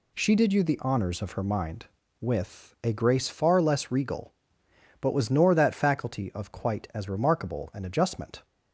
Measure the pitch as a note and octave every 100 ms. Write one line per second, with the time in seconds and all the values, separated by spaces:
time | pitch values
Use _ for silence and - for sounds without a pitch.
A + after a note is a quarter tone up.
0 | _ - - G#3 A3+ G3 E3 D3 C3 C3
1 | F2+ F2 G2 - G2 G2+ D#2+ F#2+ - _
2 | _ _ A2+ A2+ F2+ - - _ A#2 G#2
3 | A#2 C3 - - E3 F#3 D#3 C#3+ - C3
4 | C3 E2 - _ _ _ _ _ _ _
5 | C3 C#3+ A2 C#3 F3+ E3 C#3+ - C#3+ C#3
6 | A#2+ - G2 G#2+ G#2 - A#2+ G#2 - A2
7 | G2 G2 C#3 D#3+ - D2 - G#2+ F#2 A#2+
8 | F3+ - - - _ _ _